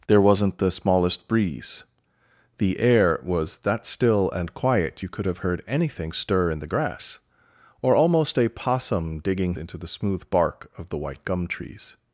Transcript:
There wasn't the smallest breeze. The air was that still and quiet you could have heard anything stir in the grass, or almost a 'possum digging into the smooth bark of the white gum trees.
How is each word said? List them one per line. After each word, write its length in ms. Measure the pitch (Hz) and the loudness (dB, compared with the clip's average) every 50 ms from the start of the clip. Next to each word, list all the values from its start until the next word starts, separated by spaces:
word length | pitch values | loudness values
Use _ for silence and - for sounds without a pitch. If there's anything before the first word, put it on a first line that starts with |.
| _ | _
There 140 | - 104 104 | 6 6 6
wasn't 360 | 98 101 101 98 104 98 - | 8 6 4 4 2 -2 0
the 140 | - 98 92 | 0 -2 0
smallest 560 | - - - 98 92 92 90 90 - - _ | 0 0 0 2 4 4 4 2 -2 -4 _
breeze. 560 | - 110 113 107 87 71 58 58 - - - - _ _ _ _ _ _ _ _ _ _ _ _ _ _ | -2 0 0 0 -2 -4 -8 -10 -12 -14 -14 -16 _ _ _ _ _ _ _ _ _ _ _ _ _ _
The 220 | - 104 95 - - | -2 -2 -2 0 2
air 400 | 113 123 120 113 98 87 78 - 64 | 2 4 4 6 4 4 2 0 -2
was 360 | 87 90 85 78 80 - - | -2 -2 0 -2 -2 -6 -4
that 260 | - 101 107 117 - | -2 -2 -2 0 -2
still 440 | - - - 127 117 110 104 95 - | -6 -2 0 2 2 4 2 2 0
and 220 | - 90 85 85 _ | -2 -4 -6 -6 _
quiet 500 | - - 131 127 104 82 62 - - | -2 0 0 2 2 0 -2 -4 -8
you 80 | 95 90 | -10 -8
could 180 | - - 98 | -6 -4 -4
have 120 | 95 87 - | -4 -4 -2
heard 240 | - 90 87 82 - | -2 -2 -2 -2 -4
anything 460 | - 123 156 170 151 - - 82 80 | -6 -2 -2 -2 -2 -4 -6 -8 -6
stir 380 | - - - - 101 92 87 85 | -6 -8 -2 0 0 2 2 0
in 80 | 80 76 | -2 -4
the 80 | 76 | -6
grass, 520 | 76 92 131 156 113 71 - - - - - _ _ _ _ _ _ _ _ _ _ _ _ | -4 -4 -2 -2 -4 -6 -8 -10 -10 -10 -12 _ _ _ _ _ _ _ _ _ _ _ _
or 120 | - 127 120 | 0 2 4
almost 440 | 110 156 175 170 160 156 - - 135 | 4 4 4 4 2 0 0 2 2
a 100 | 120 113 | 0 0
'possum 720 | - - - 123 131 127 - - 120 90 82 80 80 80 | -2 -4 -2 -2 -2 -2 -2 -2 -2 -2 -2 -4 -6 -4
digging 340 | - 98 95 92 92 90 87 | -2 -2 0 0 0 -2 -2
into 220 | 80 80 - - | -4 -8 -10 -10
the 100 | 80 87 | -10 -10
smooth 420 | - - - - 101 95 87 - _ | -10 -8 -4 -2 -2 -2 -4 -4 _
bark 420 | - 90 82 73 - _ - - _ | 2 4 4 2 0 _ -20 -20 _
of 120 | - 82 - | -16 -10 -8
the 80 | - | -6
white 260 | 73 73 71 69 - _ | -6 -6 -6 -8 -10 _
gum 240 | - 92 90 87 | -4 -2 -2 -2
trees. 480 | 82 - - - - - 107 - - - _ _ _ | -4 -6 -10 -10 -14 -14 -16 -16 -18 -18 _ _ _